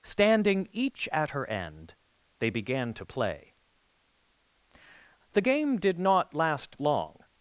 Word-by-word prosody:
Standing 205 -2 +4
each 255 +6 -2
at 155 -2 0
her 135 -1 -4
end 85 -6 -8 0.4
they 115 - +1
began 120 +2 -3
to - - -12
play. - - -5 1.8
The 205 - +5
game 265 +2 +2
did 190 -2 +1
not 185 -4 +3
last 155 -5 -1
long. 145 - -1
160 Hz, 120 wpm, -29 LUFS, 125-205 Hz, 1.8 s, The